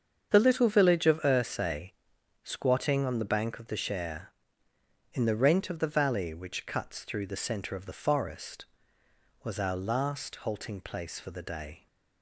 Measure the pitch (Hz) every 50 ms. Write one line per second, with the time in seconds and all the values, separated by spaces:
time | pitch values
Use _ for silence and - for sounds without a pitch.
0 | _ _ _ _ _ _ - 208 226 262 247 - 247 214 - 214 190 180 175 165
1 | - 160 156 160 - 143 131 123 120 - - - 98 85 76 76 90 95 _ _
2 | _ _ _ _ _ _ _ _ _ - - - - 127 127 127 - - 139 139
3 | 139 131 123 113 107 101 107 104 110 117 - - 117 - 110 104 - - 104 92
4 | 85 82 78 80 98 - _ _ _ _ _ _ _ _ _ _ _ _ _ _
5 | _ _ - 135 120 113 110 110 123 143 170 190 190 - 170 156 160 151 - 151
6 | 143 139 123 104 90 82 80 85 90 90 - - - - - 123 - - - -
7 | - - - 107 101 92 98 - - - 113 101 92 - 101 92 95 98 - -
8 | - 147 147 139 101 82 78 - - - - - - _ _ _ _ _ _ _
9 | _ _ _ _ _ _ _ _ - 120 98 104 98 92 92 92 95 104 117 131
10 | 139 143 143 135 - - - - - 113 107 98 - - 104 95 - - - 95
11 | 87 82 - - - - 87 90 87 - 85 78 76 73 76 - _ _ _ _
12 | _ _ _ _